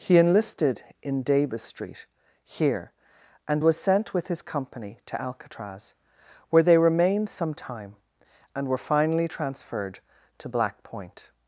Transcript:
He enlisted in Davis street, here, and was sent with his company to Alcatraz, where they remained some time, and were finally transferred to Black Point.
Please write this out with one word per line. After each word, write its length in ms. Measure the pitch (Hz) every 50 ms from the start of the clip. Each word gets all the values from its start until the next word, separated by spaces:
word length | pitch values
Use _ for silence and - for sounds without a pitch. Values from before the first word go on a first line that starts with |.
| -
He 140 | - 180
enlisted 640 | 170 165 170 175 208 220 - - - 160 135 117 - - - - _ -
in 180 | 143 135 135
Davis 400 | 123 139 139 139 147 131 113 113
street, 460 | - - - - 107 90 - - - _ _ _ _ _ _ _
here, 500 | _ - - - 160 143 120 92 85 - _ _ _ _ _ _ - _ _ _ _
and 160 | - 151 151
was 160 | 151 165 160
sent 360 | - - 196 190 202 220 -
with 160 | - 180 - -
his 120 | 175 -
company 600 | - - - 147 135 _ - 123 110 101 117 - _
to 140 | - - -
Alcatraz, 760 | 131 127 123 _ - - - - 107 101 95 101 - - - _ _ _ _ _ - - - - _ _
where 120 | - 165
they 140 | 160 175 170
remained 540 | 165 165 165 165 165 175 185 196 208 214 208
some 240 | - - 175 160 147
time, 420 | - - - 123 113 104 98 104 _ _ _ _ _ _ _ _ _ _ _ _
and 140 | 139 139 131
were 80 | 131
finally 500 | 127 - - 151 147 156 160 160 165 170
transferred 760 | 160 - - 156 135 135 - - - - 107 98 95 95 - _ _ _ _ _ _ _ _
to 80 | - 127
Black 340 | 117 120 113 101 - _
Point. 480 | _ - - 107 92 90 _ - - - _ _ _